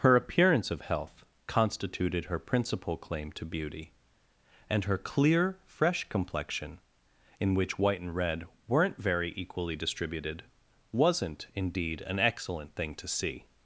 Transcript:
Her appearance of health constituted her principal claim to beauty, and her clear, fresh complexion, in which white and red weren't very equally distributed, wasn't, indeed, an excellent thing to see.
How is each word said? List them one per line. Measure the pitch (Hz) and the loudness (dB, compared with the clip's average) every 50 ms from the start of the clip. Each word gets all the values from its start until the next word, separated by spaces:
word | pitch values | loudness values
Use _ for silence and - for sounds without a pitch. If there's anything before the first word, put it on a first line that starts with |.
Her | - 131 127 | 8 8 8
appearance | 123 - - - - 180 190 170 120 - - | 8 4 2 4 6 6 8 6 4 2 0
of | 90 73 | -4 -6
health | - - 87 76 73 - - - - _ _ _ _ | -2 -2 -2 -2 -2 -8 -12 -20 -20 _ _ _ _
constituted | - - 117 113 104 - - - 92 - - 92 87 87 87 82 | 0 2 4 4 4 2 -4 -8 -8 -2 -2 0 0 0 -2 -2
her | - 87 80 | -2 -6 -6
principal | - - - 123 117 - - 90 - - 82 | -2 0 0 0 0 -2 -4 -4 -4 -4 -6
claim | - - - 85 78 76 76 71 | -6 -6 -6 -6 -6 -6 -8 -8
to | - 82 | -10 -10
beauty, | 80 82 80 78 73 - 78 80 - _ _ _ _ _ _ _ _ _ _ _ _ - - - | -6 -6 -6 -6 -6 -8 -10 -14 -14 _ _ _ _ _ _ _ _ _ _ _ _ -20 -20 -6
and | _ 107 107 - | _ 0 0 2
her | 104 98 | 0 -2
clear, | 92 - - - 143 143 151 165 170 180 190 185 - _ | -2 -2 -2 2 4 4 6 6 4 4 2 0 -6 _
fresh | _ - - 156 170 180 - - - | _ -2 2 2 2 2 0 -6 -2
complexion, | - 101 90 - - 76 76 - - - - 76 80 - _ _ _ _ _ _ _ _ _ _ _ _ | -2 -2 -2 0 -4 -6 -4 -4 -6 -6 -6 -8 -12 -16 _ _ _ _ _ _ _ _ _ _ _ _
in | - 98 95 | 0 2 2
which | 95 92 92 - | 2 2 0 0
white | - 98 101 101 87 | 2 2 2 2 0
and | 87 87 82 | -6 -6 -2
red | 90 90 85 80 82 80 - - _ _ | -2 0 0 -2 -4 -6 -12 -16 _ _
weren't | - 117 147 180 196 - | 0 2 2 2 2 -2
very | - 104 101 87 87 85 85 - | -2 0 0 0 2 0 -2 -4
equally | - 90 - - 92 87 85 80 | -8 -10 -6 -4 -4 -4 -2 -4
distributed, | 76 82 80 - - 85 78 80 80 76 78 80 82 - - _ _ _ _ _ _ _ _ | -4 -4 -6 -4 -4 -4 -4 -4 -6 -6 -6 -8 -8 -12 -18 _ _ _ _ _ _ _ _
wasn't, | - 113 147 175 170 - 104 82 78 - - - _ | 0 2 4 4 4 0 -4 -4 -6 -10 -14 -10 _
indeed, | 98 95 90 85 95 85 80 82 - | -4 -4 -2 -2 -2 -2 -2 -4 -6
an | - - 95 | -6 -4 -2
excellent | 98 110 117 - - - - 87 78 73 73 - | 2 2 0 0 -2 -8 -6 -6 -6 -8 -10 -6
thing | - 82 76 73 | -6 -6 -6 -6
to | - - | -10 -8
see. | - - - - 87 65 64 - _ _ _ _ | -8 -6 -4 -4 -4 -6 -8 -14 _ _ _ _